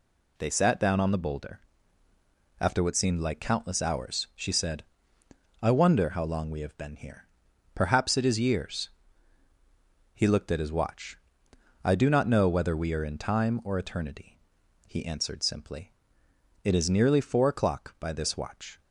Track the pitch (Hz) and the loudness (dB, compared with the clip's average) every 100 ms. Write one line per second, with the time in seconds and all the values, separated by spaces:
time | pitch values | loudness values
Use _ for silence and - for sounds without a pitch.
0 | _ _ _ _ 78 - 101 123 101 95 | _ _ _ _ -4 2 2 4 2 2
1 | 95 98 80 71 - - _ _ _ _ | 2 0 -2 -6 -10 -18 _ _ _ _
2 | _ _ _ _ _ _ 92 - 87 - | _ _ _ _ _ _ 0 2 0 0
3 | 95 87 80 78 - 113 - 90 82 73 | 0 0 -2 -6 -2 -2 -2 -4 -2 -4
4 | 62 - - - - 90 85 78 - _ | -6 -10 -10 -10 -4 -4 -4 -8 -12 _
5 | _ _ _ - _ _ 113 127 175 139 | _ _ _ -20 _ _ 2 4 6 4
6 | 78 90 80 80 78 78 76 - 73 73 | 2 0 -2 -2 -4 -6 -8 -10 -14 -12
7 | 67 - _ _ _ _ _ - 90 127 | -16 -16 _ _ _ _ _ -2 2 2
8 | - 135 127 110 123 101 - - - _ | 2 0 2 2 0 0 -4 -10 -12 _
9 | _ _ _ _ _ _ _ _ _ _ | _ _ _ _ _ _ _ _ _ _
10 | _ _ 104 104 - 80 78 80 76 - | _ _ 4 4 2 -2 0 -2 -2 -6
11 | - - _ _ _ - _ _ - 95 | -18 -18 _ _ _ -20 _ _ 0 2
12 | 131 147 - 113 95 87 85 80 82 78 | 4 2 4 4 4 2 0 0 -2 -2
13 | 76 76 - 110 113 117 98 95 90 90 | -4 -6 -2 0 0 -2 -2 -4 -4 -6
14 | 76 - - _ _ _ _ _ _ - | -6 -10 -20 _ _ _ _ _ _ -8
15 | - 76 - - - - - 73 95 _ | -6 -6 -6 -4 -6 -6 -10 -12 -12 _
16 | _ _ _ _ _ _ 104 90 82 95 | _ _ _ _ _ _ 2 2 4 4
17 | 127 147 - 120 135 - 95 69 - _ | 4 4 2 2 2 2 -2 -2 -12 _
18 | 82 78 76 - 71 - - - _ | -8 -4 -4 -4 -10 -12 -18 -18 _